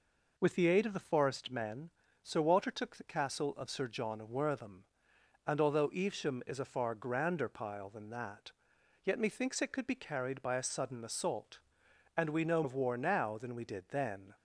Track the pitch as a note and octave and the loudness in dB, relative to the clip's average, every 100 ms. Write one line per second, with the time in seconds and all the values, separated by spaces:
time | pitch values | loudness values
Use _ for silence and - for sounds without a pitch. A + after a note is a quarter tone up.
0 | _ _ _ _ F3+ - E3+ F#3 A3 F#3+ | _ _ _ _ 2 4 6 6 4 -4
1 | - D#3 C#3 B2 - B2 A2 A2+ E3 _ | 0 4 4 2 -6 -4 -2 -4 -12 _
2 | _ _ - F3 D#3 F#3 C4 - A#3+ - | _ _ -2 2 6 6 4 -4 -6 -8
3 | - E3+ C3+ - C#3+ C#3 C3 - B2+ A#2+ | -6 -2 -2 0 -2 -2 -8 -4 -4 -2
4 | A2+ A2 G#2+ B2 D3+ C#3 G#2+ F#2 _ _ | -4 -4 -4 0 0 0 -6 -14 _ _
5 | _ _ _ _ - D3 D3+ D3+ C#3+ F3+ | _ _ _ _ -2 4 4 6 4 2
6 | G3 - D#3 B2+ - C3 C3 C3+ A#2 A2 | 0 0 -2 -2 -6 -6 -4 0 0 -2
7 | A#2+ B2 E3 F3 A#2+ - A2 G2+ G2 G#2+ | -2 2 2 2 -2 -2 -6 -4 -8 -10
8 | G#2 A#2 A2 G#2 - _ _ _ _ _ | -10 -6 -6 -8 -18 _ _ _ _ _
9 | - G3 A3 - B3+ - C#4 - B3 B3+ | -2 0 0 0 -4 0 -2 -2 -4 -6
10 | - C#3+ B2+ C3+ B2+ B2+ - - B2+ B2 | -2 -2 -2 -2 0 0 0 -4 -4 -4
11 | A2+ - F#3 A2+ - - _ _ _ _ | -6 -2 -2 -2 -8 -20 _ _ _ _
12 | _ - D#3 D#3 D#3+ E3 D3 C3 B2+ A#2+ | _ -2 0 0 2 2 2 0 0 2
13 | D3+ G3 A2+ A2 A#2+ A#2+ A2+ G2+ - C#3 | 2 2 0 -2 -6 -8 -6 -8 -4 -2
14 | B2+ G2 G2 - | -2 -4 -10 -20